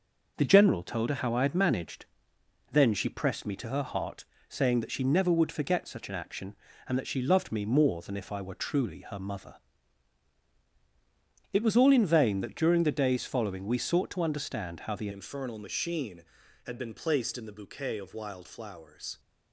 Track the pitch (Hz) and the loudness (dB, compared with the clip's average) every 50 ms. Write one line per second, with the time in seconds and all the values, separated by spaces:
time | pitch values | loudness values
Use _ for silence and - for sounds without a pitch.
0 | _ _ _ _ _ _ _ - 147 117 - 196 214 185 107 87 - - - 113 | _ _ _ _ _ _ _ -2 4 8 8 8 10 8 4 2 -2 -4 -2 -2
1 | 113 131 143 127 - 120 117 120 135 143 147 180 196 180 120 92 80 - - - | 0 0 -2 -2 -2 -2 0 0 0 0 0 0 0 0 0 -2 -4 -6 -12 -18
2 | - _ _ _ _ _ _ _ _ _ _ _ _ _ 120 147 139 117 104 - | -18 _ _ _ _ _ _ _ _ _ _ _ _ _ 4 6 6 6 4 0
3 | - 117 - - - 139 120 - - 110 98 - - 113 127 143 135 - - 95 | -2 -6 -4 -2 -2 -2 -2 -2 -6 -6 -6 -6 -6 -4 -4 -4 -4 -2 -4 -4
4 | 85 90 - - - _ _ _ _ _ - - 139 127 123 120 110 - - - | -4 -4 -8 -12 -20 _ _ _ _ _ -4 0 0 2 2 2 0 -2 -4 -2
5 | 131 131 143 185 185 180 170 165 160 147 - - 143 - 180 170 - - - 120 | 0 2 2 2 4 2 2 2 2 0 0 -6 -2 -2 -2 -2 -2 -8 -12 -12
6 | - - 101 90 82 _ - - 98 98 - _ _ - - - - - 127 127 | -8 -6 -6 -6 -6 _ -8 -8 -8 -8 -10 _ _ -20 -20 -20 -6 -2 -2 -2
7 | - - - 135 123 135 180 185 - - - 107 101 104 120 147 151 123 90 85 | -2 -2 -4 -2 0 2 2 2 2 0 -2 -2 0 2 4 4 4 4 2 -2
8 | - - 98 98 95 - 104 101 98 92 92 _ - - - 143 127 95 80 85 | -6 -6 -6 -6 -6 -6 -6 -6 -6 -8 -6 _ -6 -2 0 0 0 0 -4 -10
9 | - - 107 98 95 101 101 95 - - - - _ _ _ _ _ _ _ _ | -12 -10 -8 -8 -6 -6 -6 -8 -8 -14 -20 -20 _ _ _ _ _ _ _ _
10 | _ _ _ _ _ _ _ _ _ _ _ _ _ _ _ _ _ _ _ _ | _ _ _ _ _ _ _ _ _ _ _ _ _ _ _ _ _ _ _ _
11 | _ _ _ _ _ _ _ _ _ _ - 208 220 226 - 233 254 277 277 254 | _ _ _ _ _ _ _ _ _ _ 0 2 2 4 6 6 8 8 8 6
12 | 214 156 165 160 135 110 98 98 98 107 - - 160 165 175 170 170 156 - - | 6 6 6 6 6 4 4 0 -2 -4 -2 2 2 4 4 4 4 2 2 2
13 | 139 131 127 123 - - - 127 113 104 95 92 95 104 120 120 - - - 175 | 2 2 2 0 -2 -2 -2 0 0 0 -2 -4 -2 -2 -2 -2 0 0 0 0
14 | - - - 180 170 160 143 147 - - - 113 95 87 87 85 - - 107 101 | 0 -2 -4 -2 -2 -2 -2 -4 -6 -6 -6 -6 -6 -6 -8 -8 -6 -8 -6 -4
15 | 107 101 101 101 104 - - 139 135 123 113 107 104 95 - - - 170 175 165 | -4 -6 -6 -8 -10 -10 -8 -6 -6 -6 -8 -8 -10 -8 -6 -6 -4 -4 -4 -4
16 | 135 104 90 85 - _ _ _ _ - _ _ _ - 120 113 123 117 110 - | -4 -6 -8 -14 -20 _ _ _ _ -20 _ _ _ -12 -8 -8 -8 -8 -8 -6
17 | - 160 156 135 113 - - 123 113 110 101 107 104 - - - 143 131 113 104 | -2 0 0 0 0 -4 -8 -8 -10 -10 -12 -12 -14 -14 -10 -8 -6 -6 -4 -6
18 | 98 92 104 110 107 104 98 92 87 - - - 110 104 92 85 80 78 76 - | -8 -10 -10 -10 -8 -8 -10 -10 -14 -16 -14 -12 -12 -12 -12 -14 -16 -20 -18 -14
19 | - - - _ _ _ _ _ _ _ | -12 -12 -12 _ _ _ _ _ _ _